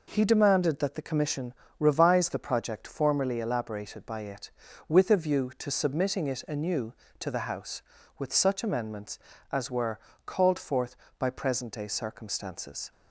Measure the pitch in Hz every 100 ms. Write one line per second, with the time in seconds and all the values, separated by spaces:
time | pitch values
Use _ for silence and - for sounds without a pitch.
0 | - - 208 220 208 190 175 143 143 -
1 | - 151 147 - 123 - - _ 151 143
2 | 170 180 170 127 - 120 117 110 - -
3 | 147 143 131 120 113 123 120 107 104 104
4 | 92 110 104 98 - _ - - - 160
5 | 185 202 156 143 127 - - - 143 147
6 | 190 196 147 131 - 147 165 165 113 -
7 | - _ 147 120 117 98 - - _ -
8 | - _ 135 - 190 196 220 139 110 107
9 | 101 - - - _ 139 123 123 117 107
10 | - _ - - 185 180 - 131 123 -
11 | - _ 131 - 139 123 120 110 104 -
12 | 110 - 110 - 98 87 71 - - _
13 | _